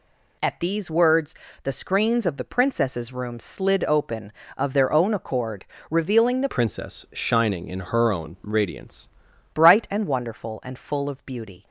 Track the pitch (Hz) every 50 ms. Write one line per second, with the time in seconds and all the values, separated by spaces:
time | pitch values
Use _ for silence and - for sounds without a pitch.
0 | _ _ _ _ _ _ _ _ - 143 - _ 170 180 202 208 185 - 160 165
1 | 175 160 156 165 156 - - - - - - - _ 139 131 - - - 185 202
2 | 214 226 233 240 208 180 139 139 - _ - - 262 277 - - 139 131 - 123
3 | 120 - 127 127 127 120 120 117 - - - - 190 190 196 190 - - 151 151
4 | 143 - 117 113 104 104 - - - - - - 143 139 131 143 131 - - 156
5 | 180 214 226 185 _ - - 123 117 113 107 95 - _ - - - - 160 165
6 | 160 165 214 226 233 247 254 254 262 269 - - 120 107 - - 82 - - -
7 | - _ - - - - 120 117 117 110 98 87 85 - 82 92 90 - - 117
8 | 120 113 101 85 80 73 90 _ - 101 107 107 104 92 73 58 55 - - -
9 | - - _ - _ _ _ _ _ _ _ 151 160 165 190 233 - - 190 220
10 | 214 156 139 123 120 117 110 - - 113 110 101 - 127 131 - - - 151 143
11 | 143 143 139 - _ - 131 120 113 104 92 87 _ _